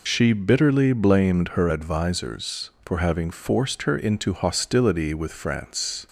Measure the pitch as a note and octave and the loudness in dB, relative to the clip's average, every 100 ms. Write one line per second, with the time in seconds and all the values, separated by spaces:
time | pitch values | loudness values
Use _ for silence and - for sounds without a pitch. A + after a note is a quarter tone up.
0 | - - A#2 G#2+ F#2 C3 D3+ C#3 C3+ B2 | -6 2 4 4 2 4 4 4 2 4
1 | G2 G2 F#2+ F2+ E2+ - F2 D#2+ D#2 D#2+ | 4 6 4 2 0 0 0 0 -4 -2
2 | F2 F2+ B1 A1 - - - _ - E2+ | -2 -4 -6 -10 -10 -10 -12 _ -6 -2
3 | F2 E2 E2 - - G#2+ C3 - - - | 0 0 -4 -6 -2 0 0 -4 -4 -2
4 | G#2+ G#2 - F#2 F2+ - - B2 A#2+ E2+ | -2 -2 -2 0 -2 -2 0 2 2 2
5 | D#2 D#2 D#2 - D#2+ C#2 - - - - | -2 -4 -6 -6 -6 -6 -8 -8 -8 -10
6 | - | -12